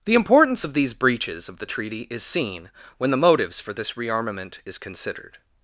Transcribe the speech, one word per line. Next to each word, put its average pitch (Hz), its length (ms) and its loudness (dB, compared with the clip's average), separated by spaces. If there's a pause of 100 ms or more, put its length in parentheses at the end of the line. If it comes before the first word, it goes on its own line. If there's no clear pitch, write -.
The 220 100 2
importance 254 500 6
of 151 80 -6
these 135 220 0
breaches 113 560 -2
of 92 80 -18
the - 80 -10
Treaty 110 440 -8
is 113 140 -10
seen 95 460 -6 (260)
when 131 140 0
the 131 80 2
motives 139 420 4
for 104 140 -10
this 107 180 -8
rearmament 113 720 -6
is 95 140 -12
considered. - 600 -12 (260)